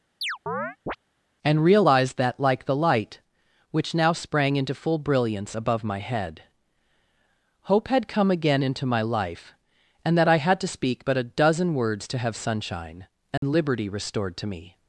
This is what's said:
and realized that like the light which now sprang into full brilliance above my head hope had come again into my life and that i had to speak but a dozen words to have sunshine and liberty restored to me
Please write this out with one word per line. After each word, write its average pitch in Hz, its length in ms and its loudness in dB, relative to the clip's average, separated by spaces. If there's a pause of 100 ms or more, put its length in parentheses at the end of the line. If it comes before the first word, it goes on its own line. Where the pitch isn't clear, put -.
(1400)
and 151 200 2
realized 156 540 4
that 123 220 -2
like 131 260 0
the 135 100 0
light 143 440 0 (520)
which 156 240 -4
now 165 160 4
sprang 143 460 0
into 135 180 -2
full 160 240 -2
brilliance 123 560 0
above 113 300 -2
my 101 160 -4
head 98 420 -6 (1200)
hope 208 240 2
had 262 200 0
come 196 240 2
again 151 320 2
into 135 220 -2
my 120 160 0
life 107 520 -4 (500)
and 170 140 2
that 165 100 6
i 165 100 6
had 180 240 2
to 190 60 -4
speak - 420 -4
but 135 120 0
a 127 60 0
dozen 156 520 2
words 110 340 0
to 131 100 -4
have 117 180 -2
sunshine 90 720 -6 (260)
and - 160 -2
liberty 135 400 0
restored 98 500 -4
to - 80 -6
me 92 300 -10 (120)